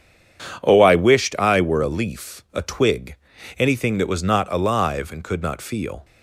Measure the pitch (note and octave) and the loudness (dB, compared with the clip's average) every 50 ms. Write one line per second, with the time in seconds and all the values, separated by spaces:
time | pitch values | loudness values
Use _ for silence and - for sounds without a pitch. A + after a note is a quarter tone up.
0 | _ _ _ _ _ _ _ _ - - - - - - G2+ G2+ G#2 F#2 F2+ E2+ | _ _ _ _ _ _ _ _ -18 -16 -14 -4 4 6 8 8 8 8 6 6
1 | F2 A#2+ C3+ C3 - - - - G2+ G#2 G#2 F#2+ F2 D#2+ D#2+ D2+ D2+ D2 D2+ F2+ | 6 4 4 4 2 -4 -4 -2 0 2 2 2 2 2 0 0 -2 -2 -4 -4
2 | A#2+ F#2 C2 - - - - - _ _ - - - - - - C3 A2+ D#2 B1+ | -6 -6 -8 -12 -16 -18 -18 -20 _ _ -10 -8 -8 -8 -4 0 0 0 0 -2
3 | B1+ B1+ - _ _ _ _ - - - - - C3 C#3 C3+ B2 - A#2+ A2 G2 | -8 -18 -20 _ _ _ _ -20 -20 -20 -6 -2 -2 -2 0 -2 -2 -2 -2 -2
4 | F#2 E2+ F#2+ E2+ E2+ G2 G#2+ G2+ F#2+ - - F2 F#2 G#2 A#2 A2+ F#2 D#2 C#2+ C#2 | -2 -2 -4 -4 -2 0 0 0 0 -2 -4 -2 -2 0 0 0 -2 -2 -2 -6
5 | C#2+ - D#2 D#2+ D#2 - G2 E2+ E2+ E2 C2+ - - - A#2+ A2 E2 A1 G1+ - | -8 -10 -14 -16 -8 -8 -8 -6 -6 -8 -8 -8 -10 -10 -8 -8 -8 -8 -10 -14
6 | _ _ _ _ | _ _ _ _